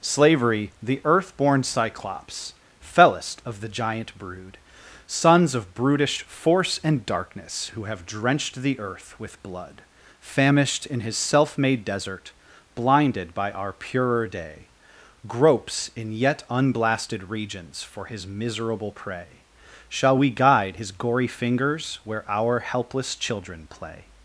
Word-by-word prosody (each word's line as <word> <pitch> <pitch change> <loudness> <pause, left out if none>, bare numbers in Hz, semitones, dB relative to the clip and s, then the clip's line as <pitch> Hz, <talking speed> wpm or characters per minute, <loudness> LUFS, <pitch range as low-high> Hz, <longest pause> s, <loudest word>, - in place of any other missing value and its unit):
Slavery, 120 -9 +4
the 130 +5 -2
earthborn 150 -5 +3
Cyclops, 115 -4 -5 0.2
fellest - - +5
of 115 -4 -10
the 115 - -9
giant 110 +1 -5
brood, 95 0 -15 0.5
Sons 165 -2 +5
of 105 -8 -6
brutish 140 +3 +1
Force 180 +3 +1
and 155 -5 0
Darkness, - - -6
who 110 - -8
have 105 -5 -9
drenched 125 +5 -2
the 135 -3 -1
earth 95 -3 -11
with - - -14
blood, - - -14 0.4
Famished 140 0 +2
in 130 -5 -5
his 110 -1 -6
self 145 +6 +3
made 135 -6 +1
desert, 95 -2 -7 0.4
blinded 120 - +2
by 100 0 -3
our 95 0 -7
purer 120 +3 -1
day, 80 -7 -12 0.6
Gropes - - +2
in 110 -2 -9
yet 135 +6 0
unblasted 115 -5 0
regions 105 -5 -9
for - - -13
his 105 -5 -11
miserable 110 +1 -5
prey; 90 -4 -13 0.5
Shall 130 0 +3
we 140 +1 +4
guide 130 -7 +4
his 110 -4 -9
gory 120 +6 -1
fingers 135 +7 -2
where 110 0 -7
our 115 +4 0
helpless 125 +2 -4
children 90 -8 -7
play? - - -16
115 Hz, 130 wpm, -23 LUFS, 105-135 Hz, 0.6 s, fellest